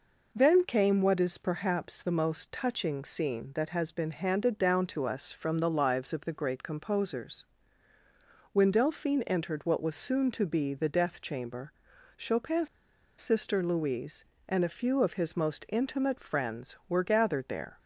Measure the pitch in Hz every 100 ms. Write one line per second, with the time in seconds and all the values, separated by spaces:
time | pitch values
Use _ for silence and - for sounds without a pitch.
0 | _ _ _ 214 277 359 349 233 202 202
1 | 190 185 180 - - 175 190 175 - -
2 | - 170 160 160 - - 254 - 165 139
3 | 139 - 151 117 135 139 156 175 160 -
4 | 160 147 185 190 247 220 185 185 185 156
5 | 127 127 - - 160 160 165 156 139 127
6 | 127 151 - 151 139 131 - 151 - 202
7 | 196 127 117 - - _ _ _ _ _
8 | _ _ _ - _ 202 196 202 277 302
9 | 277 285 - 180 165 151 170 160 160 -
10 | - 262 262 - 185 165 139 139 151 175
11 | 175 - - 139 120 120 143 _ _ -
12 | - _ - 233 - 320 311 _ _ _
13 | _ - - 220 - 196 175 170 151 123
14 | 143 - - _ - 185 175 - 247 269
15 | 214 - 165 - 156 - - 220 269 277
16 | 269 262 - 147 123 113 135 - _ 180
17 | 180 214 220 143 - 92 64 -